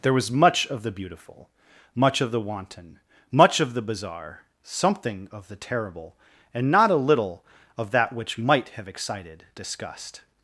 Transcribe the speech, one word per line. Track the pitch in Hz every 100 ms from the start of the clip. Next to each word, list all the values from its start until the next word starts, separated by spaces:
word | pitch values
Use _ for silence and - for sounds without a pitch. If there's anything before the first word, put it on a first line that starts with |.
There | 131
was | 131 107
much | 127 170 170 -
of | 123
the | 110
beautiful, | 95 92 87 - - - _ _ _ _
much | 120 135 -
of | 127
the | 117
wanton, | 104 104 95 - 85 67 _ _ _
much | 131 190 -
of | 139
the | 120
bizarre, | 107 104 95 85 78 - _ _
something | - - 185 202 120 98 98
of | 107 -
the | 101
terrible, | - 123 104 85 80 _ _ _ _
and | 117 131
not | 185 220
a | 165
little | 131 143 98 85 _ _ _ -
of | 107
that | 120 113
which | 117 110 -
might | 120 143 -
have | - 98
excited | - - 104 85 80 -
disgust. | - 95 - 92 - - - _ _